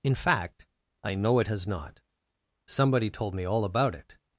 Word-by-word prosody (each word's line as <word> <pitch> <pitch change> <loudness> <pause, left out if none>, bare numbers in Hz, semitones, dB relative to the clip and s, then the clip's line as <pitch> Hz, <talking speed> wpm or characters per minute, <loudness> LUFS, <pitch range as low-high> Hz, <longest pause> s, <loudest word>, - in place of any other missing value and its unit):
In 135 -2 +3
fact, 125 - 0 0.4
I 100 - -3
know 110 +6 +3
it 115 - +2
has 105 -2 -3
not. 90 -8 -7 0.7
Somebody 130 -6 +3
told 105 -4 -5
me 95 -1 -4
all 110 +3 0
about 95 - +1
it." - - -18
105 Hz, 180 wpm, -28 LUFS, 95-120 Hz, 0.7 s, In